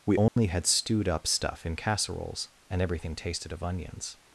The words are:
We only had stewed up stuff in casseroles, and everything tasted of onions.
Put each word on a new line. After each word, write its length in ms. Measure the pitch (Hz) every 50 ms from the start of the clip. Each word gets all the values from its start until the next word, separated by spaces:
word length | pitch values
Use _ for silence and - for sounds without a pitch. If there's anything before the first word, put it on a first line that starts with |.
| _
We 140 | 104 101
only 340 | 92 107 110 _ 120 113
had 180 | 90 85 87 -
stewed 420 | - - - - - 113 107 101
up 180 | 92 82 80 -
stuff 400 | - - - 78 73 - - -
in 120 | 85 82
casseroles, 720 | - - 107 107 101 - - 87 85 82 82 - - - - - - - -
and 120 | 92 90
everything 340 | 92 87 87 80 - 82 78
tasted 380 | - - 87 82 - - 80 85
of 100 | 90 87
onions. 540 | 87 92 90 78 - - - - - - - _ -